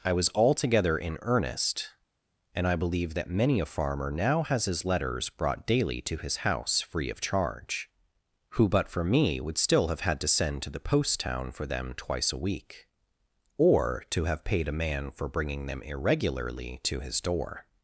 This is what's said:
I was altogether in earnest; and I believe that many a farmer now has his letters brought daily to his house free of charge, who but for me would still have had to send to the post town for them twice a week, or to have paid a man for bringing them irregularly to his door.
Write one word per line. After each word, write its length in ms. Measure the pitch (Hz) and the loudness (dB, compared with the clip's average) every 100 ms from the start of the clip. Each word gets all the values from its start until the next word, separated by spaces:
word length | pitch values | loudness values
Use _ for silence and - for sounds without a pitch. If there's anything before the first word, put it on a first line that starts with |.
I 100 | 92 | 2
was 180 | 90 87 | 2 2
altogether 640 | 104 120 147 131 113 90 80 | 4 4 4 4 4 4 0
in 220 | 85 78 | -2 -4
earnest; 680 | - 120 67 - - - - _ _ _ _ _ _ | 0 2 2 -2 -4 -4 -10 _ _ _ _ _ _
and 120 | - 90 | -2 0
I 80 | |
believe 400 | 87 87 87 85 | 2 0 0 -2
that 120 | 80 - | -4 -2
many 320 | 92 131 120 | 0 2 2
a 60 | |
farmer 460 | 73 - 71 71 71 | 0 -2 -2 0 -2
now 320 | 73 110 160 | 0 0 0
has 220 | 151 127 | 0 -2
his 200 | 98 85 | 0 -2
letters 460 | 90 90 67 62 - | 0 0 0 -4 -6
brought 340 | - 73 64 | -2 -2 -2
daily 340 | - 123 87 60 | 0 2 2 -2
to 140 | - 80 | -4 -6
his 200 | 73 - | -4 -2
house 420 | 104 67 - - | -2 -2 0 -2
free 300 | - 85 64 | -2 -4 -4
of 120 | - | -6
charge, 680 | - 95 78 - - - - _ _ _ _ _ _ | -2 0 0 -4 -8 -8 -8 _ _ _ _ _ _
who 180 | - 104 | 2 4
but 180 | 98 - | 4 2
for 160 | 92 | -2
me 380 | 85 131 120 65 | 2 4 4 0
would 180 | 71 80 | -4 -2
still 300 | - 160 80 | 2 4 4
have 140 | - | 0
had 180 | 95 73 | 0 0
to 80 | 80 | 0
send 340 | - 78 71 | 2 0 -2
to 60 | 69 | -6
the 100 | - | -8
post 420 | - 143 143 - | 0 2 2 -2
town 320 | 64 64 64 | -2 -4 -6
for 120 | - | -6
them 280 | 71 64 64 | -4 -4 -4
twice 380 | 62 - 67 - | -8 -4 -2 -2
a 40 | 67 | -2
week, 520 | 90 85 _ - _ _ _ _ _ _ _ - | -2 -2 _ -20 _ _ _ _ _ _ _ 4
or 460 | 170 104 62 64 - | 6 6 4 -2 -2
to 160 | 90 | 0
have 180 | 82 78 | 0 0
paid 240 | - 95 73 | 0 0 0
a 100 | 76 | 0
man 320 | 82 71 69 | -2 -2 -4
for 200 | - 71 | -6 -4
bringing 380 | 73 76 71 69 | -2 -2 -4 -4
them 140 | 67 | -6
irregularly 1000 | 67 69 87 160 92 65 60 60 62 64 | -8 -2 0 2 0 -2 -6 -6 -10 -8
to 160 | - 67 | -6 -6
his 220 | 64 - | -6 -4
door. 440 | 90 87 - - - _ | -2 -2 -4 -10 -18 _